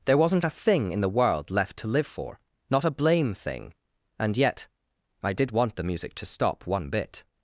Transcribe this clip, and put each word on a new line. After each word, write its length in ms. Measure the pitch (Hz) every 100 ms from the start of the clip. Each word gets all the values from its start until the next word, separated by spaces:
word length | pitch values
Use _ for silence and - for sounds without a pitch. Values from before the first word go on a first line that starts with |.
There 120 | - 143
wasn't 280 | 165 185
a 60 | 170
thing 420 | - - 185 98
in 100 | 92
the 80 | 95
world 400 | 110 120 78 -
left 260 | 98 92 -
to 100 | 110
live 180 | 131 147
for, 340 | - 69 120 _ _ _
not 140 | 135
a 60 | 160
blame 440 | 139 151 170 135
thing, 400 | 92 - 64 53 _ _ _ _ -
and 200 | 110 104
yet 300 | 131 - - _ _ _ _ _
I 120 | 98
did 180 | 95 131
want 240 | 107 120 -
the 80 |
music 300 | 87 87 - -
to 100 | 92
stop 400 | - 113 - -
one 240 | 98 71
bit. 340 | 107 - - _ _